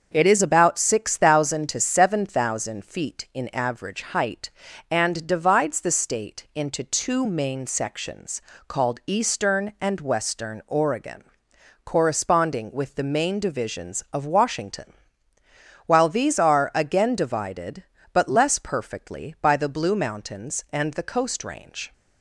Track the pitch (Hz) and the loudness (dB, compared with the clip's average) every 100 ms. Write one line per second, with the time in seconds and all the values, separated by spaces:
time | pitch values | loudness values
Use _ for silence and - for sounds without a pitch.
0 | _ 156 170 202 196 165 170 - - 220 | _ 2 4 6 6 6 6 4 0 0
1 | - - 165 156 151 156 151 120 - - | 0 4 6 6 4 -2 -4 -4 0 4
2 | 190 208 196 131 117 110 110 107 - 185 | 4 4 0 0 0 -2 -6 -8 -8 -6
3 | 143 - - 131 123 127 123 120 98 - | -6 -6 -12 -8 -6 -2 -2 -4 -10 -12
4 | - 180 120 - - _ - - _ 170 | -6 -2 -2 -6 -14 _ -20 -20 _ 2
5 | 170 165 160 180 175 208 302 - 180 - | 2 0 -2 2 4 4 2 -2 -2 -2
6 | - 120 104 - - 151 143 - 127 - | -2 -6 -6 -14 -12 -6 -6 -6 -4 -4
7 | - 254 254 165 139 131 127 - 110 - | -2 0 0 0 -2 -4 -6 -6 -6 -6
8 | - 52 - - - - _ 139 120 117 | -12 -12 -12 -12 -12 -20 _ 0 0 0
9 | - 202 220 - 202 196 202 _ 196 190 | -4 -2 -2 0 0 0 -2 _ -4 -2
10 | 143 113 - - 110 110 - 147 151 117 | 0 -2 -2 -8 -8 -10 -4 0 0 -2
11 | - - _ _ _ _ - _ - 170 | -8 -18 _ _ _ _ -20 _ -2 2
12 | 160 151 - 170 165 131 110 127 139 - | 2 0 2 2 2 -2 -6 -6 -6 -4
13 | 139 151 170 202 196 131 113 - 87 92 | -2 -2 -2 -2 -4 -4 -6 -6 -8 -10
14 | - 147 143 185 226 - 101 - - _ | -8 -8 0 2 2 -2 -10 -12 -16 _
15 | _ _ _ _ _ _ - - - 160 | _ _ _ _ _ _ -20 -18 2 4
16 | 160 202 285 196 165 147 139 151 151 180 | 4 2 0 2 4 4 2 -2 0 2
17 | 226 240 143 113 98 90 87 160 _ _ | 2 0 -2 -2 -4 -8 -10 -12 _ _
18 | _ 180 - 131 277 - - 127 - 95 | _ 0 2 2 2 0 -2 -6 -6 -14
19 | - 71 104 - 156 147 147 143 165 208 | -12 -12 -12 0 2 2 0 -2 0 0
20 | 131 107 - 101 120 - - 147 151 156 | -2 -4 -10 -12 -8 -10 -6 -4 -2 -4
21 | 170 247 254 - 101 78 - - - _ | -4 -4 -4 -6 -10 -14 -14 -14 -14 _
22 | _ _ | _ _